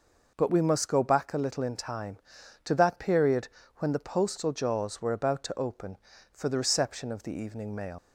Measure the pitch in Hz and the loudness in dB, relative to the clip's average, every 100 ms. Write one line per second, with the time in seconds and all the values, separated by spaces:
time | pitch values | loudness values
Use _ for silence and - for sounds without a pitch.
0 | _ _ _ - 156 175 160 151 - 143 | _ _ _ 0 2 4 4 2 2 0
1 | 123 139 - 151 135 - 127 120 - 113 | 4 2 2 -4 -2 -2 -4 -6 -8 -8
2 | 104 101 _ - - - - 151 175 - | -8 -12 _ -20 -20 -18 0 4 4 4
3 | - 170 143 127 - - - _ 151 139 | 2 4 6 4 -2 -20 -20 _ -2 -2
4 | - 180 196 - 160 139 127 110 104 - | -2 0 0 -2 -4 0 0 0 -2 -4
5 | 117 113 135 139 - - 127 - 98 95 | -2 0 0 -2 -4 -4 -4 -6 -12 -12
6 | - - _ - 143 131 127 - 135 - | -18 -20 _ -6 -2 0 0 0 0 -4
7 | 123 110 - 98 107 113 104 101 98 87 | -8 -8 -8 -8 -8 -8 -8 -6 -8 -10
8 | _ | _